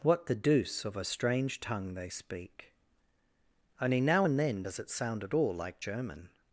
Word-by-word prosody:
What 170 Hz, +2 st, +5 dB
the 125 Hz, -, +1 dB
deuce 135 Hz, +3 st, +3 dB
of 105 Hz, -2 st, -6 dB
a 95 Hz, -, -4 dB
strange 125 Hz, +4 st, 0 dB
tongue 100 Hz, -5 st, -5 dB
they 90 Hz, -1 st, -8 dB
speak! 90 Hz, -1 st, -11 dB, 1.1 s
Only 130 Hz, 0 st, +3 dB
now 165 Hz, +8 st, +6 dB
and 145 Hz, -7 st, +4 dB
then 130 Hz, -11 st, +1 dB
does 95 Hz, -1 st, -6 dB
it -, -, -9 dB
sound 115 Hz, -6 st, -3 dB
at -, -, -10 dB
all 155 Hz, -, +3 dB
like 90 Hz, +1 st, -8 dB
German. 100 Hz, -4 st, -7 dB
120 Hz, 185 wpm, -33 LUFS, 95-135 Hz, 1.1 s, now